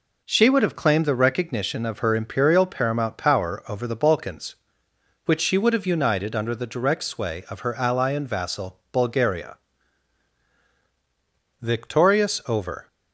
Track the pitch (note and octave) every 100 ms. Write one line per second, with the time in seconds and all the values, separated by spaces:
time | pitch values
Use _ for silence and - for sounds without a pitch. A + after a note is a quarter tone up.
0 | _ _ - - A#3 C4+ F#3+ - D#3 D#3
1 | D3+ B2 C3 C3 E3+ A2+ - B2+ A#2 G#2
2 | A2+ A2 A2 - C#3+ F3 F#3 - A#2 A#2
3 | A2+ - D3 C3 E2+ F#2+ - G#2 A#2 A2+
4 | D3+ D#3 - D#2+ - - _ _ _ _
5 | _ _ - D#3+ - F#3+ A3+ A3 F#3 E3+
6 | C3 G2 G#2 A2+ G#2+ A2+ A#2+ B2 B2+ D#3+
7 | - - F#2+ E2 - F#2 A#2+ A2+ B2 B2+
8 | C3 C#3+ C3+ G2+ F2+ - F#2 - _ B2+
9 | A#2+ C3 A#2+ F2 - - _ _ _ _
10 | _ _ _ _ _ _ _ _ _ _
11 | _ _ _ _ _ _ A2+ A#2 - D3+
12 | F3+ G#3 G3+ - - A2 F2 C2+ - _
13 | _